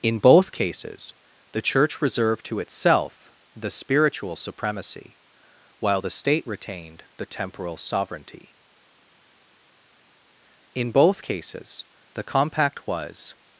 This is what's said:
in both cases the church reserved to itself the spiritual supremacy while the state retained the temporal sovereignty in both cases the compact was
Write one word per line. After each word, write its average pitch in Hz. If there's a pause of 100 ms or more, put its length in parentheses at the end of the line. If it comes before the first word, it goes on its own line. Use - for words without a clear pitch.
in 113
both 143
cases - (380)
the 110
church -
reserved 113
to 107
itself - (240)
the 110
spiritual 135
supremacy - (580)
while 101
the 92
state 147
retained 87 (140)
the 101
temporal 90
sovereignty - (2250)
in 120
both 156
cases - (300)
the 107
compact 143
was 82 (260)